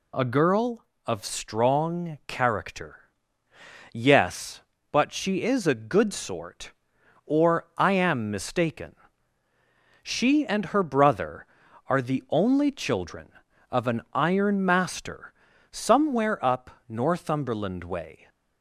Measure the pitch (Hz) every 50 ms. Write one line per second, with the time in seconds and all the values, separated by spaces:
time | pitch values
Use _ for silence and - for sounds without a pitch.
0 | _ _ - 113 131 123 113 139 156 175 190 214 233 247 233 226 _ _ _ _
1 | _ - 117 104 - - - - - - 107 110 117 127 139 147 160 165 170 175
2 | 175 170 151 - _ - - - 127 123 110 92 - - - - 82 76 - -
3 | _ _ _ _ _ _ _ _ _ _ _ - - - - - - - - 117
4 | 113 135 143 123 92 90 - - - - - - _ _ _ _ _ _ - 143
5 | 139 - - - - 196 190 160 - 208 269 262 180 160 131 113 110 107 - 196
6 | 240 208 - - - - 95 82 82 87 - _ - - _ _ _ _ _ _
7 | _ _ _ _ _ - 147 156 165 170 165 165 - _ _ - 151 180 196 185
8 | 180 180 151 123 107 104 104 95 - - - 180 170 160 - - 85 73 - _
9 | _ _ _ _ _ _ _ _ _ _ _ _ _ _ _ _ _ _ _ _
10 | _ - - - 226 254 285 302 277 - 202 214 196 - - 202 190 143 131 135
11 | 143 147 120 95 85 76 80 - - _ _ _ _ _ - - _ - 127 135
12 | 123 123 131 - - _ - 147 196 247 269 277 294 285 - - - - 120 95
13 | 90 - - 85 76 - _ - _ _ _ _ _ _ - 123 113 123 117 117
14 | - _ _ 127 147 165 190 196 202 208 202 196 190 185 175 185 180 - - -
15 | - - - - - - _ _ _ _ _ _ _ _ - - - - 220 277
16 | 311 311 254 233 214 214 208 - - 127 127 127 _ - - _ _ - 110 110
17 | 123 160 180 170 - - 156 151 143 123 117 107 104 95 92 90 85 87 90 87
18 | 82 78 - _ - _ _ _ _ _ _ _